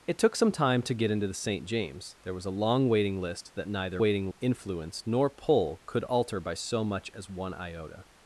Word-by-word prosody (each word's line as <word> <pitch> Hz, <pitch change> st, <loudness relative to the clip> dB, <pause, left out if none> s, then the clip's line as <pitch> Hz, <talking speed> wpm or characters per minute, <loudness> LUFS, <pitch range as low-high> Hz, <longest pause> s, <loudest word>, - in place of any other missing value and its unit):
It 170 Hz, -1 st, -1 dB
took 225 Hz, +3 st, +5 dB
some 230 Hz, -2 st, +5 dB
time 135 Hz, -8 st, +3 dB
to 125 Hz, +1 st, -1 dB
get 110 Hz, -1 st, +2 dB
into 105 Hz, -1 st, +1 dB
the 95 Hz, -, -6 dB
Saint 100 Hz, 0 st, -3 dB
James; 115 Hz, -3 st, -4 dB
there 95 Hz, -, -6 dB
was 90 Hz, +1 st, -8 dB
a 95 Hz, 0 st, -4 dB
long 120 Hz, +5 st, +4 dB
waiting 100 Hz, -4 st, +3 dB
list 85 Hz, -1 st, -7 dB
that -, -, -6 dB
neither 95 Hz, -2 st, -3 dB
waiting, 100 Hz, -3 st, +3 dB
influence, 95 Hz, -10 st, -3 dB
nor 130 Hz, +5 st, +3 dB
pull 140 Hz, -, +2 dB
could -, -, -2 dB
alter 120 Hz, -5 st, 0 dB
by 85 Hz, -, -5 dB
so 115 Hz, -2 st, -2 dB
much 100 Hz, -2 st, -3 dB
as 100 Hz, -2 st, -13 dB
one 95 Hz, -1 st, -7 dB
iota. 85 Hz, -3 st, -11 dB
105 Hz, 220 wpm, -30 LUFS, 95-120 Hz, -, took